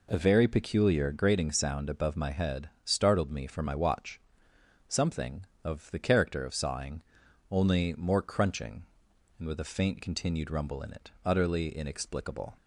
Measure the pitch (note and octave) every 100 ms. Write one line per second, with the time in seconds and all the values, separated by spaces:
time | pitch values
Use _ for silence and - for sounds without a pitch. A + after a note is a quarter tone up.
0 | - F#2 F#2 G#2 A#2+ A2+ - G#2+ G#2 D#2
1 | C#2+ D2 G2 G2+ D#2 - D2 C#2+ C#2+ D2
2 | D#2 D#2 D2 D2 D#2+ C2+ C#2+ _ - -
3 | G2+ G2 D2 C#2+ C2+ - D2+ C#2+ E2 -
4 | - - _ _ _ _ _ _ _ -
5 | D#3 D3+ B1+ C#2+ - _ E2 D2+ - E2
6 | - B2 - C#2 C2 - C#2+ C2 C2+ D#2
7 | _ _ _ _ _ F#2+ F#2+ F2+ F2 D#2
8 | F2 G2 - - G2+ - A1+ G#1+ - _
9 | _ _ _ _ E2 D#2 D#2 - F#2+ -
10 | - E2 F2+ D#2+ D2 D#2 D2 C#2 - -
11 | - - F#2 F#2 F2 E2+ D#2+ - D2 -
12 | - C#2 - - G1+ -